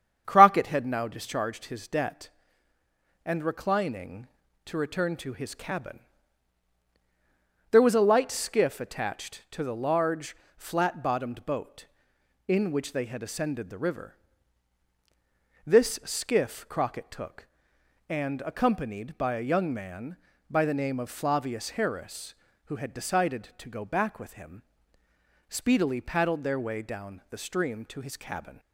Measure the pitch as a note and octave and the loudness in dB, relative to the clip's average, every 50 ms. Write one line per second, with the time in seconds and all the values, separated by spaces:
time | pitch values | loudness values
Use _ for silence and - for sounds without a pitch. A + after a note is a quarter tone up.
0 | _ _ _ _ _ - - G3 G3 G3 G3 F3 - - D#3 C#3+ A#2+ B2+ B2+ A#2 | _ _ _ _ _ 4 12 12 12 12 12 2 0 0 -2 -4 -2 -2 -2 -2
1 | A#2 A2+ G#2 A2+ - - - C3 G#2+ A2+ A2+ - - - C3 A2 - - - D3+ | -4 -4 -8 -12 -12 -6 -4 -2 -2 -2 -4 -8 -10 -10 -10 -10 -8 -4 -2 -2
2 | C#3 A#2 - _ - - _ _ _ _ _ _ _ _ _ _ _ _ _ _ | -2 -2 -6 _ -20 -20 _ _ _ _ _ _ _ _ _ _ _ _ _ _
3 | _ _ _ _ _ - E3+ E3 D3+ D#3+ D#3 - - G3+ G3 G3+ G3 D#3 A2+ F#2+ | _ _ _ _ _ -4 -4 -2 -2 -4 -4 -2 0 0 2 2 0 -2 -4 -6
4 | F2+ F#2 F2 G#2 B2 - _ _ _ _ _ _ _ - - D#3+ D3 D3 - F#3 | -10 -12 -12 -14 -16 -18 _ _ _ _ _ _ _ -8 -4 -4 -4 -2 -2 -2
5 | F3 E3+ E3+ - - C#3 A#2 - C3+ A2+ - - - - G3 E3+ A#2 - - - | -2 -2 -2 -6 -8 -10 -8 -8 -10 -10 -10 -12 -8 -8 -8 -6 -8 -10 -14 -16
6 | _ _ _ _ _ _ _ _ _ _ _ _ _ _ _ _ _ _ _ _ | _ _ _ _ _ _ _ _ _ _ _ _ _ _ _ _ _ _ _ _
7 | _ _ _ _ _ _ _ _ _ _ _ _ _ _ - A3+ B3+ B3 G#3 A3+ | _ _ _ _ _ _ _ _ _ _ _ _ _ _ 8 8 10 10 6 8
8 | G#3 G3+ G#3+ A#3+ C4 B3+ - - - - - A3+ F#3 C#3 - - B2 - - - | 8 8 8 6 4 2 -6 -6 -6 0 4 4 4 4 2 -6 -10 -10 -6 -4
9 | A#2 G#2 - - - - - - - _ - - D3+ B2+ A2+ A2+ B2+ C#3+ D#3+ E3+ | -4 -4 -4 -8 -12 -14 -14 -16 -20 _ -8 -6 -4 -4 -4 -2 0 2 2 4
10 | E3 D#3+ E3 D#3 D3 - - - _ _ _ - - - E3 E3+ F3+ F3+ - E3 | 2 2 0 -4 -8 -14 -16 -18 _ _ _ -18 -12 -2 0 2 2 2 0 -2
11 | C3 C#3 B2 B2 C3 A#2+ A#2+ A2 - - D3 A2+ - - _ - - _ _ _ | 0 0 0 0 -2 -6 -8 -8 -4 -4 -4 -4 -4 -8 _ -20 -20 _ _ _
12 | _ _ _ _ _ _ _ _ _ - F#3 G#3 G#3+ F#3 C#3+ C#3+ C#3 - - C3+ | _ _ _ _ _ _ _ _ _ 0 2 2 2 2 0 -2 -2 -2 -4 -4
13 | B2 A2 A#2+ A#2+ A2+ G#2+ - - D#3 D3+ C#3+ A#2+ G#2+ F2+ G2+ G2 C#3 F3+ D3+ - | -4 -4 -6 -8 -8 -8 -6 -4 -4 -4 -4 -6 -8 -10 -8 -4 -2 -2 -2 -4
14 | - - - _ _ _ _ _ _ _ _ _ _ _ _ _ _ _ _ _ | -12 -16 -18 _ _ _ _ _ _ _ _ _ _ _ _ _ _ _ _ _
15 | _ _ _ _ _ _ _ _ _ _ _ _ _ D3 F3 A#3 B3 - - - | _ _ _ _ _ _ _ _ _ _ _ _ _ 8 8 8 8 6 -4 -8
16 | - - - - - - B3 G3+ C3+ A#2 - - - _ - E3 C3+ A#2+ - A#2+ | -8 -8 -8 -6 -4 2 2 2 2 0 -8 -16 -16 _ -2 -2 -2 -2 -2 -10
17 | - _ - - G#2 - _ - - _ _ _ _ _ _ _ _ _ _ _ | -12 _ -12 -12 -12 -12 _ -20 -20 _ _ _ _ _ _ _ _ _ _ _
18 | _ - E3 D3+ C#3+ C#3 C#3 C3 - D#3 - - B3 B3 G#3+ - D3 A2+ G#2 G2+ | _ -6 -4 -4 -2 -4 -4 -6 -8 -10 -2 2 2 2 2 2 -4 -6 -6 -8
19 | A2 C#3+ D#3+ _ C3+ B2+ B2 A2+ A#2 B2+ D#3+ F#3+ F#3 D#3+ B2+ G#2+ G2 F#2 F2 F#2+ | -8 -10 -6 _ -2 -2 -2 -2 0 2 2 2 2 0 -4 -4 -6 -8 -10 -10
20 | A2+ D3 F3+ _ _ _ _ _ _ _ C#3 D#3+ D#3 D3+ D3 C#3 C#3 C3+ C3+ B2 | -10 -12 -14 _ _ _ _ _ _ _ 0 2 2 2 0 0 -2 -2 -2 -4
21 | B2 A#2+ - - - C#3+ D3 D3 B2+ C3+ A#2+ G#2+ - - - - A3 E3 G#2+ F2 | -6 -6 -8 -4 0 0 0 0 0 -4 -6 -6 -8 -8 -4 -2 -2 -2 -2 -6
22 | - - - - - - - _ _ _ _ _ _ _ D3+ - C#3+ A#2 - B2 | -10 -12 -14 -14 -14 -16 -18 _ _ _ _ _ _ _ -8 -8 -8 -10 -8 -8
23 | - - F#3 F#3 F3+ E3 C3 A#2 G2+ - _ - - B2+ A2 A2 G#2 G2+ - F3+ | -6 0 2 2 2 2 -2 -6 -10 -14 _ -18 -18 -12 -10 -10 -8 -4 -2 -2
24 | G#3+ G#3+ - - A2 - - G#2+ E2 D#2 F2 G#2+ _ _ _ _ _ _ _ _ | -2 -2 -4 -12 -16 -16 -14 -18 -18 -16 -18 -20 _ _ _ _ _ _ _ _
25 | _ _ _ _ _ _ _ _ _ _ - - - A#3+ B3+ A3 F3 C#3 B2+ A#2+ | _ _ _ _ _ _ _ _ _ _ -10 -2 2 4 4 4 4 2 0 -2
26 | - - - E3+ E3+ E3+ E3 D3+ C3+ C#3 C#3 C3 A#2+ A2+ A2 A2 A2 G#2+ A#2 G2+ | -4 -2 0 2 2 2 0 -2 -2 -2 -2 -2 -2 -4 -4 -6 -6 -8 -8 -8
27 | G2+ G2 G2 F#2 _ _ - G#2 - - - F#3 F3+ C#3 A2 A2 A2+ - - C#3+ | -8 -12 -14 -16 _ _ -12 -12 -12 -4 -2 -2 -2 -2 -4 -8 -12 -12 -12 -12
28 | B2 C3+ - - - - G#2+ E2+ - - C3 B2 _ _ | -10 -10 -12 -14 -10 -8 -8 -8 -8 -12 -20 -20 _ _